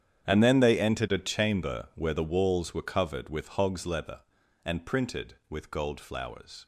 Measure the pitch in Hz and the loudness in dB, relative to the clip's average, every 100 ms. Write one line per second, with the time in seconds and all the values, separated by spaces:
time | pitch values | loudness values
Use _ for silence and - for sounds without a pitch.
0 | _ _ - 101 120 135 123 104 107 110 | _ _ 2 6 6 8 6 6 2 0
1 | 110 92 - - 107 101 73 58 - - | 0 0 -2 -2 0 0 -2 -6 -10 -4
2 | 80 78 80 90 95 90 82 82 - 98 | -2 0 0 2 2 2 -2 -8 -4 -2
3 | 87 64 - 76 - - 98 92 87 80 | -2 -4 -6 -8 -6 -2 0 -2 -4 -6
4 | - - _ _ _ _ - 85 - 131 | -6 -16 _ _ _ _ -6 -6 -2 -2
5 | 127 69 - - _ 76 - 80 73 71 | -2 -6 -10 -16 _ -10 -8 -6 -4 -6
6 | - 65 60 57 - - | -10 -8 -8 -12 -18 -20